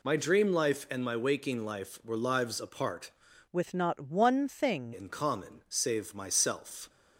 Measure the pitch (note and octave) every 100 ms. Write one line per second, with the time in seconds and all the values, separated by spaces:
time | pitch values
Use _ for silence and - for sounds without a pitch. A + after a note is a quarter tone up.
0 | C3 D3+ C#3 G3 G#3 E3+ D3+ C#3+ - C3
1 | B2 A#2 B2+ C#3+ C#3+ A#2+ G#2+ G2+ F#2+ -
2 | A2+ A2+ B2 C3 A#2+ G#2+ A2+ - C3 E2+
3 | - _ _ - _ F3 E3+ F3+ F3 -
4 | C3+ E3+ A#3 C4 C#4 - C#4+ D#3+ A#2+ A#2
5 | G2 - D3 A2+ F2 - _ - C3 A2
6 | G2+ G2+ F#2+ - - F#2+ - - - _
7 | _